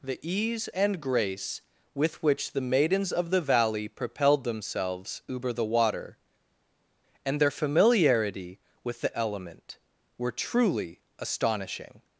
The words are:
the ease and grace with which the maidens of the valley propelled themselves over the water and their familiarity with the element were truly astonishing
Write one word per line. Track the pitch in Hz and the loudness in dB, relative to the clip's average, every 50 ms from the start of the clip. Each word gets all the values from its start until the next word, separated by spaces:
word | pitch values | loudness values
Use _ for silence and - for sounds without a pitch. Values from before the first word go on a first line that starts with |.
| - | -4
the | 131 131 - | -6 -6 -6
ease | - 165 185 202 220 226 233 220 - | -4 -4 -2 0 0 -2 -2 -4 -6
and | - - 180 202 208 202 165 | -6 0 0 0 0 0 -2
grace | 135 135 127 120 107 98 95 95 - - - - _ _ _ _ _ _ _ | -2 0 2 2 2 0 -2 -6 -8 -10 -10 -12 _ _ _ _ _ _ _
with | 135 147 160 - - - | 0 0 0 0 0 2
which | 151 143 - - - - | 2 2 2 -2 -4 -4
the | 139 | -4
maidens | 127 127 127 135 151 160 185 196 196 175 | -2 2 2 2 2 2 2 0 0 -2
of | 180 170 175 165 | -2 -2 -2 0
the | 180 185 | 0 0
valley | 156 135 131 120 117 113 110 107 107 | 2 4 4 4 4 2 0 -4 -6
propelled | 107 _ - 127 113 _ - 143 143 147 135 120 | -8 _ -8 -8 -8 _ 2 4 4 4 4 2
themselves | 123 113 110 104 - - 104 92 92 92 92 95 - - - _ | -4 -4 -4 -6 -6 -4 -2 -2 -2 -4 -6 -8 -12 -14 -12 _
over | - 131 127 127 127 | -8 -8 -4 -4 -4
the | 117 117 113 | -2 -2 -2
water | 107 117 117 113 110 95 90 87 92 107 _ _ _ _ _ _ _ _ _ _ _ _ _ _ _ _ _ _ _ _ _ _ | 2 2 4 4 4 2 -2 -8 -10 -16 _ _ _ _ _ _ _ _ _ _ _ _ _ _ _ _ _ _ _ _ _ _
and | 135 143 147 | -4 0 2
their | 147 143 | 2 2
familiarity | - - 156 139 147 160 196 233 247 214 165 139 123 113 110 104 95 101 90 90 92 _ _ _ _ _ | 2 0 -4 2 4 6 6 6 6 6 6 4 4 4 2 -2 -4 -6 -10 -10 -12 _ _ _ _ _
with | _ 120 120 - | _ -8 -6 -4
the | - 156 - | -4 -4 -2
element | 120 113 107 104 98 92 87 82 85 _ - - _ _ _ _ _ _ _ _ - | -2 -2 -2 -2 -6 -8 -10 -12 -16 _ -20 -20 _ _ _ _ _ _ _ _ -6
were | 120 123 | -6 -4
truly | - - - - - 240 247 202 135 107 95 82 87 _ _ _ _ - | -4 -6 -8 -2 0 2 2 2 2 0 -4 -6 -10 _ _ _ _ -12
astonishing | 120 - - - - 113 110 101 98 92 - - - - - 110 _ _ _ | -8 -8 -4 0 0 0 0 -2 -4 -8 -10 -12 -12 -16 -18 -20 _ _ _